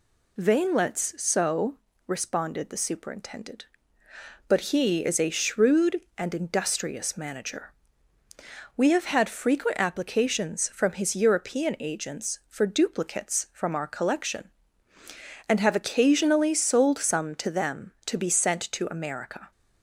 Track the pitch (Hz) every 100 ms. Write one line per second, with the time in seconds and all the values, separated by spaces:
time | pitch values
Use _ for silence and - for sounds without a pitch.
0 | _ _ _ - 185 233 370 285 180 -
1 | - - - 196 165 160 226 285 _ _
2 | - 180 - 175 160 160 - - - 165
3 | - - - - - - - _ _ _
4 | _ - - - _ 190 - 285 247 170
5 | - 170 160 - - - 226 311 339 349
6 | _ - 175 170 170 196 185 - 165 131
7 | - - 147 131 - - - _ _ _
8 | _ _ _ - - - - - 269 349
9 | - 269 220 - 240 277 - - 185 180
10 | 180 220 254 - 165 - - - 196 -
11 | 196 185 226 185 - 254 320 220 151 160
12 | - 147 - - _ - 208 208 349 -
13 | 165 - - - - - 175 156 151 -
14 | 175 285 - - - _ _ _ _ _
15 | - - - - - 214 208 196 - -
16 | 262 294 302 302 302 311 - 240 277 277
17 | - 160 156 151 180 165 156 135 - _
18 | - 190 180 - 185 170 - - 175 165
19 | 156 131 123 - - _ _ _